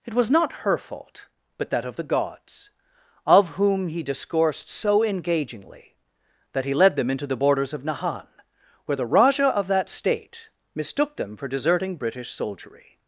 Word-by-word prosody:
It 235 - -10
was 245 0 +2
not 330 +3 +1
her - - +1
fault, - - -14 0.3
but - - -6
that - - -2
of - - -9
the - - -6
Gods, 415 0 -5 0.6
of 195 -4 +7
whom 195 -2 0
he 165 +1 -5
discoursed 155 +2 +1
so 210 0 +6
engagingly, 165 - -5 0.6
that 135 -1 -3
he 140 - -2
led 185 +4 +5
them 130 -2 -1
into 135 +2 -4
the 135 -1 -3
borders 140 0 +1
of 145 -3 -7
Nahan, 155 -2 -5 0.6
where 145 - -2
the 130 - -4
Rajah 275 - +5
of 200 -6 -1
that 190 -1 0
state 455 -1 -1 0.2
mistook 295 +1 +1
them 105 +1 -7
for 140 - -8
deserting 175 +8 0
British 125 -3 -6
soldiery. 100 -4 -8
165 Hz, 170 wpm, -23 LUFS, 135-205 Hz, 0.6 s, of